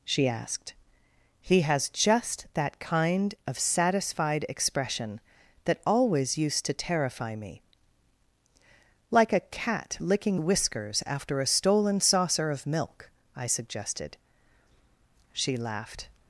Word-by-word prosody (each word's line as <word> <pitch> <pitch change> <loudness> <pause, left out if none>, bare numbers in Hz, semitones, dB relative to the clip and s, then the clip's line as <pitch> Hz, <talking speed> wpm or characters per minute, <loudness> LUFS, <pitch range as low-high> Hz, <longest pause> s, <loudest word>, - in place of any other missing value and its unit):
she 140 -3 +2
asked. 115 -3 -5 0.7
"He 185 0 +5
has 145 -3 +1
just 220 +9 +2
that 150 -4 -2
kind 180 +5 0
of 135 -3 -6
satisfied 170 -4 +1
expression 120 -6 -2 0.5
that 170 - 0
always 180 - +3
used 150 -2 0
to 145 - -1
terrify 130 -9 -3
me." 105 -2 -13 1.5
"Like 225 -1 +6
a 195 - +4
cat 220 +3 -5
licking 200 0 0
whiskers 115 - +1
after 140 0 -4
a 135 - -1
stolen 200 +6 +4
saucer 175 -5 +4
of 140 -1 -7
milk!" 155 +1 -5 0.3
I 125 -1 -7
suggested. 115 -3 -3 1.1
She 135 -2 -1
laughed. 110 -2 -8
155 Hz, 115 wpm, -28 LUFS, 130-185 Hz, 1.5 s, Like